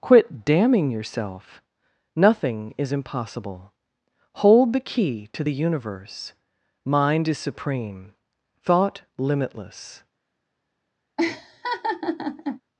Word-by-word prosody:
Quit 220 - +6
damning 180 - +4
yourself. 110 -4 -7 0.5
Nothing 145 - +3
is 140 -2 -4
impossible. 115 -8 -7 0.6
hold 230 +4 +7
the 265 - +2
key 150 - -3
to 155 - -4
the 150 -1 -1
Universe. 130 - -5 0.5
Mind 145 +3 +2
is 155 -2 -1
Supreme. 110 -9 -6 0.5
Thought 195 +3 +2
limitless. 135 0 -5
140 Hz, 80 wpm, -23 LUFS, 110-175 Hz, 0.6 s, hold